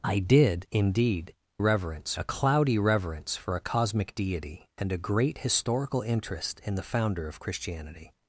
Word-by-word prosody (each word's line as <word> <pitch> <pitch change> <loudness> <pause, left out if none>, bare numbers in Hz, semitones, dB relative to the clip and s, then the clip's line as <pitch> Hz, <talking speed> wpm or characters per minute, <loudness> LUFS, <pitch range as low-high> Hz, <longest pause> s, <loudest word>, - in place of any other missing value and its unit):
I 100 +1 +1
did, 95 - +5
indeed, 100 -3 +1 0.2
reverence 95 -7 0
a - - -4
cloudy 135 -3 +3
reverence 100 -7 0
for 90 - -4
a 90 - -5
cosmic 110 -2 -1
deity 90 -8 -6
and 95 -1 -4
a 95 - -1
great 110 - 0
historical 130 +1 +1
interest 115 -1 -4
in 100 - -3
the 95 - -4
Founder 100 -9 -2
of - - -13
Christianity. 80 -2 -8
100 Hz, 150 wpm, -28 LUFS, 90-115 Hz, 0.2 s, did